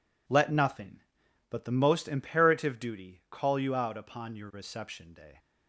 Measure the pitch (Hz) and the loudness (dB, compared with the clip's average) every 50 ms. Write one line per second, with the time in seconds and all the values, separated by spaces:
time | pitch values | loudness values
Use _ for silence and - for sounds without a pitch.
0 | _ _ _ _ _ _ 123 143 143 151 151 151 143 131 - - 104 95 - - | _ _ _ _ _ _ 4 4 4 4 2 2 2 2 0 -8 -16 -18 -18 -20
1 | _ _ _ _ _ _ _ _ _ _ - 117 - 117 120 127 139 147 165 165 | _ _ _ _ _ _ _ _ _ _ -10 -8 -4 -2 2 4 6 4 4 2
2 | - - 147 135 - - - 160 165 160 160 151 - 147 127 110 123 117 110 95 | 0 -4 -6 -6 -6 -2 4 6 6 6 6 4 0 -6 -4 -4 -8 -8 -8 -10
3 | 92 92 92 _ _ _ - - - 139 139 139 135 135 131 127 123 113 107 107 | -14 -18 -20 _ _ _ -10 -4 -2 0 0 0 0 -2 0 -2 -2 -4 -6 -10
4 | 107 - - 120 113 113 113 107 104 104 98 101 95 - - 113 107 - - - | -14 -12 -12 -12 -10 -10 -10 -10 -12 -12 -14 -14 -14 -12 -10 -10 -10 -10 -12 -16
5 | 87 85 82 82 76 76 67 - _ _ _ _ _ | -16 -20 -20 -20 -20 -20 -20 -20 _ _ _ _ _